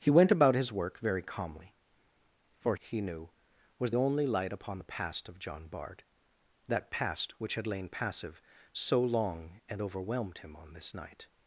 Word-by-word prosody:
He - - +4
went 175 +5 +10
about 135 -3 +9
his 125 -3 +2
work 95 -2 -3
very 100 -5 0
calmly, 85 -4 -9 0.8
for - - +1
he 115 -2 -5
knew, 85 -4 -6 0.5
was 125 -2 +2
only 140 +4 +4
light 95 -7 0
upon 100 -1 -7
the 90 - -11
past - - -4
of 90 - -16
John 80 -3 -9
Bard, - - -10 0.7
that - - 0
past - - -1
which 110 - -2
had 110 0 -3
lain 95 -3 -3
passive - - -4 0.3
so 125 - +4
long 105 -7 0
and 105 - -6
overwhelmed 100 +1 -3
him 75 - -15
on 80 -1 -18
this 90 - -4
night. - - -12
100 Hz, 175 wpm, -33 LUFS, 90-120 Hz, 0.8 s, went